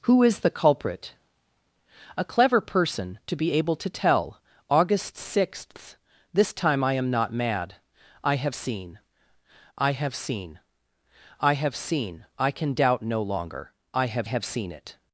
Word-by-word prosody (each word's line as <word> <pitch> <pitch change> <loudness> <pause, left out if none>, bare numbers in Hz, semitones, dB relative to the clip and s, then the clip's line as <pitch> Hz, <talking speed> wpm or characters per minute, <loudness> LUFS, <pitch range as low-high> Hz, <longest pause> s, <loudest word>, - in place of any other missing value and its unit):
Who 245 0 +8
is 235 -4 +5
the - - +4
culprit? - - +1 1.0
A - - -1
clever 245 -1 +5
person, 145 - -1
to - - -2
be 160 +3 0
able 160 +2 +2
to - - -5
tell. - - +1 0.3
August 175 +7 +3
sixth. 195 -5 -4 0.4
This 205 +2 +4
time 150 -6 +2
I 130 +1 +2
am 130 -1 -1
not 115 -1 0
mad. 105 -6 -2 0.5
I 140 0 +2
have 140 -1 -3
seen... 95 -11 -7 0.8
I 140 0 +3
have 140 -1 -4
seen... 95 - -6 0.8
I 145 0 +5
have 145 -2 -2
seen! 115 - -4
I 135 - +2
can 140 0 -3
doubt 125 -2 +3
no 110 0 -2
longer... 95 -5 -6 0.2
I 130 0 +2
have 115 -2 -4
have 120 +3 -3
seen 110 -8 -5
it! - - -15
130 Hz, 155 wpm, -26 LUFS, 115-160 Hz, 1.0 s, Who